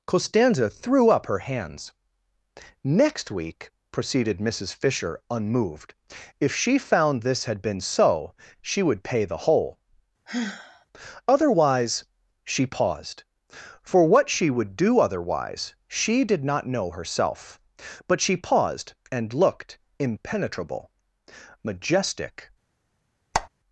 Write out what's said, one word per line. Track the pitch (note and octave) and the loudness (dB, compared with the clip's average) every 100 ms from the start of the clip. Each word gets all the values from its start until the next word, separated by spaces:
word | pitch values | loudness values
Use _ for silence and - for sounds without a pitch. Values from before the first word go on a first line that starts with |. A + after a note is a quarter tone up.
| - | 0
Costanza | F3+ - G#3+ B3+ D#3+ G#2+ | -2 2 4 4 4 0
threw | - A#3+ C4+ A3+ | -2 0 4 6
up | D#3 - | 4 0
her | G2 | -6
hands. | - B2+ E2 C#2+ - _ _ _ _ _ _ - - _ | -4 -8 -8 -12 -18 _ _ _ _ _ _ -20 -20 _
Next | C3+ F3 D4+ - - | 0 4 4 0 -8
week, | G2 E2 - - _ _ | -6 -6 -10 -20 _ _
proceeded | - A#2 C3+ A2 F2+ | -6 -2 0 0 0
Missus | A2 A2 G2 | -2 -4 -10
Fisher | - C#3 C3+ F2+ D#2 _ | -2 -2 -2 -6 -8 _
unmoved, | A#2+ G#2 B2 G2 D2+ - _ _ - - _ | -6 -2 0 -2 -6 -20 _ _ -20 -20 _
if | C#3 | -2
she | - - C4 | 0 0 -2
found | - F#3+ D#3 C3 | 2 2 2 0
this | A#2 B2+ | -2 -2
had | - G#2 | -4 -4
been | G#2+ G2 | -4 -4
so | - - F3+ E2 C#2 _ - - | -4 2 4 2 -4 _ -20 -16
she | - - | -6 0
would | F3 G2+ | 0 0
pay | - A#2+ | -2 -2
the | G2 E2 | -2 -2
whole. | - C#3+ D2 - _ _ _ _ - A#3+ G#3+ - - - _ - - - - | 2 2 0 -8 _ _ _ _ -8 -6 -6 -8 -20 -20 _ -20 -20 -6 2
Otherwise, | C#4 D#4 F3+ D3 B2+ A#2 - - _ _ _ | 4 6 6 4 4 0 -4 -10 _ _ _
she | - - C3 | -6 -2 -2
paused; | - G#2+ D2+ - - _ _ _ - - - | 0 -2 -2 -10 -18 _ _ _ -20 -20 -20
for | - F#3 D#3+ | 2 4 6
what | A#3+ - | 6 4
she | - E3 | 0 2
would | B2 G#2 G2 | 2 -2 0
do | G3 A#3+ | 2 4
otherwise | A#2 F#2 F2 D2+ A1 - - _ _ | 2 0 -4 -4 -6 -10 -14 _ _
she | - - A#3+ | -4 0 0
did | A3+ F#3 | 2 0
not | C3+ C#3+ B2 | 0 -2 -2
know | B2 F2+ | -4 -4
herself. | F2+ E2+ - F2 - - - _ _ - - - | -6 -6 0 0 -2 -16 -20 _ _ -20 -18 -2
But | F3+ | 0
she | - F3+ | 0 -2
paused | - A#3+ F#2+ C2 - _ _ | 2 2 2 -2 -12 _ _
and | B2+ A2 | -6 -4
looked | B2+ F3 - - - _ _ | 2 2 2 -20 -20 _ _
impenetrable, | C3 G#2+ - G#3 C#3 - D#2 B1+ - _ _ _ _ - - - | -4 -4 -6 -6 -4 -6 -8 -10 -12 _ _ _ _ -20 -20 -10
majestic | A2 F#2 - F3+ F#3+ - D#2+ - - _ _ _ _ _ _ _ _ - - _ _ | -10 -8 0 0 0 -6 -10 -12 -20 _ _ _ _ _ _ _ _ -8 -8 _ _